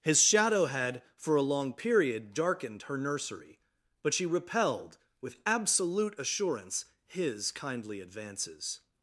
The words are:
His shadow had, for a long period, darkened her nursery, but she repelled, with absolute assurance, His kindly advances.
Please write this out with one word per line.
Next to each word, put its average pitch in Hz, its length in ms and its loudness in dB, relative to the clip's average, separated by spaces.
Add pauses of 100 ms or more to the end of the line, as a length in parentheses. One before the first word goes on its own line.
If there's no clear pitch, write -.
His 156 180 4
shadow 214 460 6
had, 127 380 -2 (120)
for 156 200 2
a 143 80 6
long 139 300 0
period, 123 600 2
darkened 135 500 -2
her 139 140 -6
nursery, 135 600 -6 (420)
but 151 140 0
she 185 120 -2
repelled, 175 720 0 (240)
with - 240 -12
absolute 208 720 0
assurance, 127 680 -4 (200)
His 120 460 -4
kindly 113 480 -8
advances. 92 800 -10 (240)